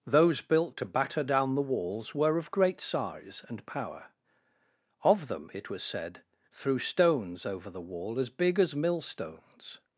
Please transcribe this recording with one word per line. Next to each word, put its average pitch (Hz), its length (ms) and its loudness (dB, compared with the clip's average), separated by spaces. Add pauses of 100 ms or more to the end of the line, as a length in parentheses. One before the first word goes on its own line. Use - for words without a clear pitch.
Those 156 360 6
built 160 360 2
to 123 80 -4
batter 131 380 -2
down 135 300 2
the 139 80 2
walls 113 540 -2
were 156 240 2
of 160 140 -8
great 185 280 2
size 92 680 -6
and - 180 -10
power. 110 400 -8 (960)
of 170 260 4
them, 80 260 -6
it - 160 -8
was 98 140 -6
said, 87 400 -8 (280)
threw 135 260 -2
stones 120 720 2
over 95 240 -6
the 90 100 -8
wall 92 380 -4
as 127 100 0
big 180 300 0
as 165 160 2
millstones. 147 1040 -6 (200)